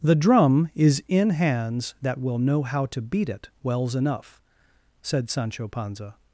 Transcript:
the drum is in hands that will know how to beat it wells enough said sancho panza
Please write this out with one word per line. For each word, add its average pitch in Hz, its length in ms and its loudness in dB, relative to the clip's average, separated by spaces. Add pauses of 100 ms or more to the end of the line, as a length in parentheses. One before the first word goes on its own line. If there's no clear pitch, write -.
the 160 120 4
drum 156 580 4
is 147 340 4
in 196 240 2
hands 120 680 -2
that 131 180 -4
will 127 200 -2
know 139 240 2
how 135 240 -4
to - 140 -8
beat 175 280 -4
it 101 200 -12 (120)
wells 123 340 -2
enough 135 440 -4 (640)
said 127 260 -4
sancho 113 400 -6
panza 101 460 -10 (200)